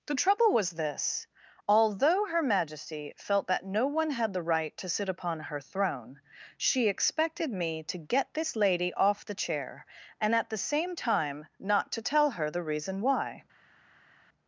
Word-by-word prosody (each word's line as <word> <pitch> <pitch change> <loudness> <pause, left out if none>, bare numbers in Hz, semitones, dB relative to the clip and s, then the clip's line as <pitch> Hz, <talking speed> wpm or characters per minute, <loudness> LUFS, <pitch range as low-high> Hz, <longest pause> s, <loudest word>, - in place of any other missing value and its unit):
The 295 - -1
trouble 405 - +5
was 200 - +2
this, 155 -3 -2 0.4
although 225 - +4
Her 335 -2 +1
Majesty 155 - -2
felt 200 -2 0
that 185 - +1
no 215 +8 +1
one 315 +1 0
had 230 -6 -1
the 180 -2 -2
right 160 -2 0
to 185 - -7
sit 200 +3 -1
upon 175 -3 -3
her 145 -2 -6
throne, 140 - -3 0.4
she 250 -4 +3
expected 315 - +1
me 165 -5 -3
to 180 +3 -5
get 245 - 0
this 315 -3 -2
lady 180 -4 +2
off 205 +1 +2
the 205 - -6
chair - - -4 0.3
and 215 +2 +3
at 230 0 0
the 220 - -2
same 315 - -1
time 155 - -1
not 205 +1 +1
to 225 - -3
tell 295 +5 +3
her 155 -9 -2
the 175 +3 -3
reason 155 +5 -3
why. 270 +4 0
200 Hz, 170 wpm, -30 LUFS, 165-265 Hz, 0.4 s, trouble